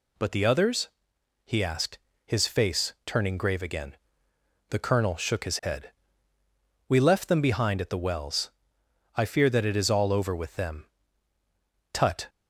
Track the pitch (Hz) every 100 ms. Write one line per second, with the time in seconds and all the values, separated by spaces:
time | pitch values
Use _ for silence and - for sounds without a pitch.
0 | _ _ 104 101 104 135 214 247 - _
1 | _ _ _ _ _ 110 90 82 - -
2 | _ _ _ 113 - - 104 - - -
3 | - 117 98 92 101 92 87 80 71 -
4 | _ _ _ _ _ _ _ 107 - 127
5 | 107 85 - 110 - - 92 71 - _
6 | _ _ _ _ _ _ _ _ _ 131
7 | 143 190 - 165 143 104 110 95 - 95
8 | 90 85 73 - - _ _ _ _ _
9 | _ - 110 147 139 120 107 101 98 104
10 | 101 101 95 85 82 - 87 78 - _
11 | _ _ _ _ _ _ _ _ _ -
12 | 113 - - _